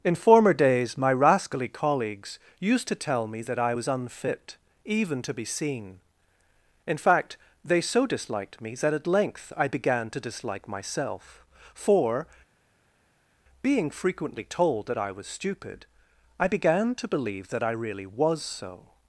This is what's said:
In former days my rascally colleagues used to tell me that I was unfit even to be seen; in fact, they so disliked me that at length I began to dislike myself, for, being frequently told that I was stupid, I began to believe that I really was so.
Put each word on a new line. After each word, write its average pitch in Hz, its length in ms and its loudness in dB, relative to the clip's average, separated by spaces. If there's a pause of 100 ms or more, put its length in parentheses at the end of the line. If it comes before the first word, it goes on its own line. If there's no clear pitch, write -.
In 175 120 2
former 220 380 8
days 131 440 4
my 131 160 4
rascally 139 540 4
colleagues 113 720 -4 (200)
used 233 280 0
to 202 80 -4
tell 123 320 -2
me 110 160 -8
that 120 160 -4
I 120 160 2
was 120 160 -2
unfit 131 680 -4 (280)
even 202 380 -2
to 143 120 -6
be 117 100 -6
seen; 110 540 -6 (880)
in - 120 -2
fact, - 380 2 (280)
they 170 160 2
so 240 260 0
disliked 107 540 -6
me 113 160 -10
that 151 180 0
at 156 140 -4
length 185 480 0
I 147 100 2
began 127 440 0
to 139 100 -8
dislike 110 480 -8
myself, 98 760 -8 (300)
for, 139 540 2 (1300)
being 247 280 0
frequently 139 540 -4
told 139 440 0
that 120 100 -2
I 101 120 -4
was 98 160 -12
stupid, - 600 -10 (520)
I 185 100 2
began 196 480 2
to - 120 -10
believe 107 400 -4
that 120 160 -4
I 113 60 0
really 110 360 -6
was 147 380 -2
so. - 380 -12 (260)